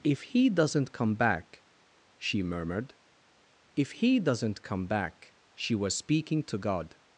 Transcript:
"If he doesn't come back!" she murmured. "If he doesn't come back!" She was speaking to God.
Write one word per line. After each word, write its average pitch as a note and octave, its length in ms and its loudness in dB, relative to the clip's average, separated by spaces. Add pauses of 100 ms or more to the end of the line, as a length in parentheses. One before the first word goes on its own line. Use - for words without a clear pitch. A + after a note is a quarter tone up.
"If D3 200 0 (100)
he B3+ 160 6
doesn't D#3 440 2
come A2 200 2
back!" G#2 480 0 (560)
she - 240 -2
murmured. F2 540 -4 (800)
"If C#3 160 0
he B3+ 280 2
doesn't A#2+ 440 0
come F#2+ 240 -4
back!" F#2+ 480 -4 (180)
She - 220 -2
was G2 180 0
speaking D#3 520 -2
to - 120 -6
God. F#2+ 380 -4 (240)